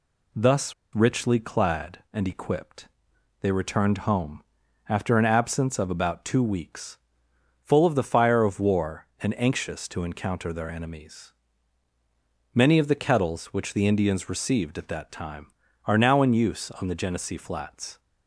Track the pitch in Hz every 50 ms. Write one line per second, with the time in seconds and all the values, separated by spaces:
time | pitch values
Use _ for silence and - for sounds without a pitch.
0 | _ _ _ _ _ _ _ 117 107 123 139 143 - - - _ _ _ - 107
1 | 110 120 - - - 123 120 113 110 - - - 101 87 80 78 73 76 - -
2 | _ _ - 107 95 92 90 - - - 95 - - _ _ - - _ _ _
3 | _ _ _ _ _ _ _ _ - 98 95 95 92 - - 107 101 104 104 98
4 | - 110 107 92 82 73 76 80 _ _ _ _ _ _ _ _ _ - 110 104
5 | - - 120 110 113 110 110 117 120 - - - 131 131 - - 98 92 92 85
6 | 90 87 85 - _ - - 131 123 110 101 90 - _ _ - - - - _
7 | _ _ _ _ _ _ _ _ _ _ _ _ _ - 147 147 170 175 151 135
8 | 113 - - 123 117 117 120 117 110 101 - - 98 101 95 87 80 78 80 -
9 | - _ _ _ - 104 107 - 120 127 - - - - 80 - - - - 92
10 | 87 85 82 - - 98 92 87 - 87 82 82 80 80 82 82 82 80 82 78
11 | 76 82 - - - - _ _ _ _ _ _ _ _ _ _ _ _ _ _
12 | _ _ _ _ _ _ _ _ _ _ _ 120 123 147 165 160 151 143 147 -
13 | - - 131 107 92 80 82 85 - - - 98 92 - - 107 101 104 104 104
14 | 101 101 98 90 - - 92 - - - 135 117 85 76 80 - - - 85 78
15 | 73 _ - - 85 78 76 76 76 _ _ _ _ _ _ _ _ - 104 110
16 | 120 127 139 143 139 131 117 113 117 95 80 - - - - - 98 90 90 85
17 | - 92 90 85 - - 90 82 - - 90 76 73 - _ - - - - _
18 | _ _ _ _ _